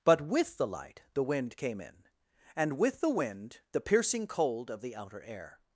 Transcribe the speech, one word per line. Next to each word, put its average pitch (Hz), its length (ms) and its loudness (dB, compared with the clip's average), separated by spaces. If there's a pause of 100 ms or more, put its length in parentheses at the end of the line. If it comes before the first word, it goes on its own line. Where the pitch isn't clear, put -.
But 165 180 8
with 214 360 0
the 135 80 2
light 87 380 -10 (100)
the 139 100 2
wind 127 340 -2
came 117 220 -4
in, - 260 -16 (500)
and 156 240 0
with 254 220 2
the 320 80 2
wind 117 500 -2 (120)
the 147 100 0
piercing 220 440 2
cold 123 460 0
of 104 100 -8
the 120 140 -8
outer 104 260 -10
air. 92 400 -14 (140)